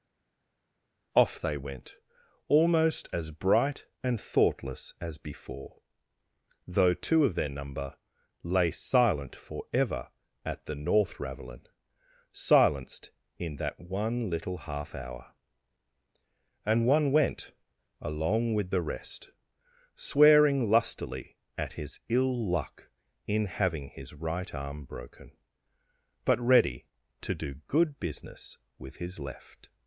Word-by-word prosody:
Off - - +5
they 75 -2 -1
went, 70 -2 -9 0.5
almost 160 +1 +4
as 80 -2 -3
bright 95 - +2 0.2
and 125 -4 0
thoughtless 65 -1 0
as 85 -3 -5
before, 70 -2 -10 0.9
though 90 0 +4
two 160 - +3
of 120 - +1
their 75 - -1
number 70 0 -6 0.5
lay 90 0 +2
silent 100 - +3
for - - -8
ever - - 0 0.4
at - - -5
the 75 - -4
North 85 +5 +1
Ravelin - - -8 0.7
silenced 70 -4 +3 0.3
in 85 -4 -5
that - - -4
one 105 +5 -2
little 90 +1 -3
half 75 -2 -6
hour. 60 -1 -9 1.3
And 110 +2 +2
one 145 +2 +4
went 150 0 +1 0.5
along 95 +10 0
with 105 -4 -1
the 90 -2 +1
rest, 80 - -6 0.7
swearing 150 -5 +6
lustily 65 - 0 0.2
at - - -4
his - - -3
ill 125 -5 +1
luck 85 -4 -4 0.4
in 105 0 +1
having 85 -6 -2
his 70 +2 -10
right 80 +5 -4
arm 70 +1 -6
broken, 60 -1 -12 0.9
but - - +4
ready 120 - +4 0.3
to - - -1
do 70 -4 -6
good 150 -1 +2
business 85 -6 -6 0.2
with - - -11
his 85 -1 -6
left. 70 -2 -10
90 Hz, 115 wpm, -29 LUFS, 75-120 Hz, 1.3 s, swearing